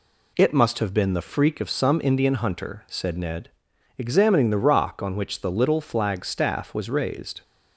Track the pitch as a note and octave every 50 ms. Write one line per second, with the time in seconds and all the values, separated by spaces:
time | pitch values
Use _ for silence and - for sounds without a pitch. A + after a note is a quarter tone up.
0 | _ _ _ _ _ _ _ - F#3 - - C#3 A#2+ A2 - - A2+ F#2+ G2 A2
1 | G2 F#2+ F#2 F2 - - - - C#3+ D#3 D3+ - G#2 - - - C3+ C3 D3+ E3+
2 | - C3+ C3+ C3 C3+ C3+ C3+ G#2 A2 G#2+ F2 - - - - G#2+ _ _ - -
3 | - F2+ E2 F2 F2 E2 D#2+ E2+ - - _ _ _ _ _ _ _ _ _ -
4 | A#2+ A#2+ B2+ F3+ G#3 A3 G3+ D#3 B2 A2 G#2 G2+ G#2+ C#3+ C#3+ G#2 D2 - - -
5 | - G2 F#2 G#2 G2+ - - - - F#2 F2+ G#2 B2 C#3+ D#3 D#3+ D3+ - - A2+
6 | G#2 G2+ G2 F2+ - - - - D#3 A#2+ E2+ - - - - A2 F#2 A2 B2+ D3
7 | B2+ F2 - - - - - - _ _ _ _ _ _ _